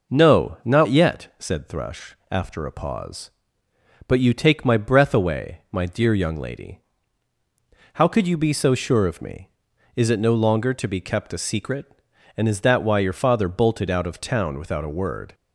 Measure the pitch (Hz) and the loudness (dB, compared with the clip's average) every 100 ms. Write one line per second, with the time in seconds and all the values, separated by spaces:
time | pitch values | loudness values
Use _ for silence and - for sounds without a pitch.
0 | _ 131 160 104 58 - 113 143 151 139 | _ 4 6 6 2 -8 0 2 4 4
1 | 170 - - _ - 80 67 80 57 - | 2 0 -18 _ -6 -6 -6 -8 -8 -12
2 | - - _ 95 90 - 71 - 73 57 | -18 -20 _ -6 -4 -8 -10 -8 -8 -8
3 | 50 - - _ _ _ _ _ _ _ | -10 -14 -18 _ _ _ _ _ _ _
4 | - 127 123 117 160 147 131 113 104 131 | -2 2 2 4 2 2 2 2 4 4
5 | 139 120 87 69 50 82 _ 98 87 98 | 4 2 0 -4 -8 -16 _ -4 -4 0
6 | 117 104 82 78 62 58 50 95 _ _ | 0 2 -2 -4 -8 -10 -14 -18 _ _
7 | _ _ _ _ _ _ _ _ _ - | _ _ _ _ _ _ _ _ _ 0
8 | 170 226 175 165 151 143 143 127 - 120 | 2 2 0 0 0 2 2 0 2 2
9 | 92 - 50 - 98 _ _ _ _ - | 2 -2 -12 -14 -18 _ _ _ _ -2
10 | 113 110 113 117 110 110 123 127 104 95 | 0 2 2 4 2 2 0 -4 -4 -6
11 | - 107 - - - 107 - 135 - _ | -4 -6 -4 -8 -6 -6 -6 -10 -10 _
12 | _ _ _ - 110 101 127 123 107 104 | _ _ _ -2 -2 2 2 2 2 0
13 | 95 90 131 120 92 90 117 113 92 90 | 0 0 0 0 -2 0 0 0 -2 -2
14 | 87 - - 123 85 69 76 78 76 78 | -4 -8 -6 -4 -4 -6 -6 -6 -6 -6
15 | 92 53 50 _ _ | -6 -6 -12 _ _